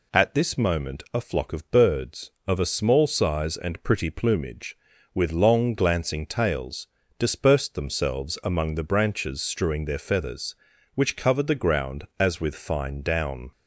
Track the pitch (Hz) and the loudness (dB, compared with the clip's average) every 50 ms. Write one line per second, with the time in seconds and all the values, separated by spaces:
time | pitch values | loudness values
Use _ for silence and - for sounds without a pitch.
0 | _ _ - 92 98 - _ 139 170 - - - 113 95 85 78 69 67 67 69 | _ _ 2 2 2 4 _ 0 0 0 0 0 0 0 0 0 -2 -6 -8 -10
1 | - _ - 123 - - - 82 - - - 78 - _ - 123 120 98 78 67 | -12 _ -6 -6 -6 -2 -2 -2 -2 -2 -8 -10 -8 _ 4 6 6 6 4 -2
2 | 65 73 - - - - _ _ _ - 95 90 90 - - - 107 110 123 147 | -6 -8 -12 -16 -16 -16 _ _ _ -2 0 0 0 0 0 0 2 4 4 4
3 | 156 143 - - 104 82 76 76 78 80 80 - - 87 82 - _ - 113 - | 4 2 2 0 2 2 2 -2 -2 -4 -4 -4 -6 -6 -8 -6 _ 0 0 2
4 | - 80 - - - 117 110 87 69 64 58 - - - - _ _ _ _ _ | 0 -6 -4 -2 0 0 2 0 -2 -6 -10 -12 -14 -14 -16 _ _ _ _ _
5 | _ _ _ 95 87 78 80 82 98 110 117 117 120 123 110 - 95 87 85 85 | _ _ _ 0 0 0 2 4 4 6 6 4 2 0 0 2 2 2 2 2
6 | 80 - - 76 78 - - 120 117 101 78 65 64 65 67 - - _ _ _ | -2 -4 -4 -6 -6 -6 -2 0 0 0 0 -2 -6 -8 -12 -14 -14 _ _ _
7 | _ _ _ _ 120 117 - - - 135 139 143 - - _ - 71 69 - - | _ _ _ _ -2 -2 -2 4 6 6 6 6 2 -4 _ -6 -6 -4 -4 -2
8 | - 69 65 67 69 76 - - - 98 90 85 78 80 78 80 78 - 98 104 | -2 -2 -2 -4 -6 -6 -8 -6 -4 -2 0 0 0 -2 -2 -4 -2 0 0 2
9 | 107 107 104 - - 78 67 69 - - - - 92 82 76 76 78 73 71 - | 2 0 -2 -4 -6 -6 -4 -4 -4 -4 -2 -2 -2 0 0 -2 -2 -4 -4 -6
10 | - - 101 92 76 64 62 69 - - - _ _ _ _ _ _ _ _ - | -2 -2 -2 -2 -2 -4 -8 -8 -10 -10 -10 _ _ _ _ _ _ _ _ -2
11 | 139 - - - - 131 131 139 143 147 156 123 - 85 78 71 67 67 67 71 | -2 -2 -2 0 0 2 2 2 0 -2 -2 0 2 0 0 0 -2 -4 -8 -10
12 | - _ _ _ 98 95 87 - 80 76 73 - - - 82 73 69 67 69 71 | -12 _ _ _ 0 0 2 0 -4 -4 -4 -6 -6 -4 -4 -2 -2 -4 -6 -4
13 | 71 80 82 82 78 69 67 62 62 65 _ _ _ | -2 -2 0 0 -2 -4 -6 -8 -12 -14 _ _ _